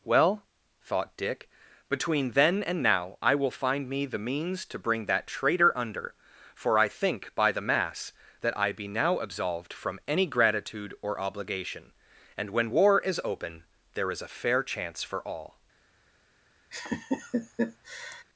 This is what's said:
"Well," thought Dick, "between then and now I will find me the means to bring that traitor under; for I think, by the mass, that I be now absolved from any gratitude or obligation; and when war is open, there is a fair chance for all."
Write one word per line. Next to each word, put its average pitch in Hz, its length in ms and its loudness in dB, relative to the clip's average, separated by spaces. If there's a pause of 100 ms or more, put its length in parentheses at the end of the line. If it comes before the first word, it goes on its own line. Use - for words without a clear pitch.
"Well," 156 440 4 (340)
thought - 340 -2
Dick, 101 320 -4 (400)
"between 143 440 0
then 165 320 4
and 175 180 -2
now 98 400 2
I 127 140 4
will 139 160 2
find 135 360 -2
me 139 200 -2
the 117 100 -4
means 147 480 -4
to - 140 -10
bring 113 260 -2
that 95 220 -2
traitor 170 500 2
under; 107 380 -6 (400)
for 110 240 4
I 110 80 6
think, 135 480 -2
by 107 160 4
the 98 100 -2
mass, 104 500 -2 (300)
that 117 140 0
I 104 160 0
be 101 140 -8
now 123 320 0
absolved 92 560 -4
from 95 320 -6
any 165 220 0
gratitude 107 760 0
or 104 160 -2
obligation; 95 760 -6 (420)
and 104 160 -6
when 113 180 2
war 190 320 6
is 180 240 -4
open, 87 400 -6 (300)
there 98 160 0
is 87 100 -4
a 87 80 -10
fair 127 340 0
chance 90 400 -6
for - 240 -6
all." 85 360 -10 (2750)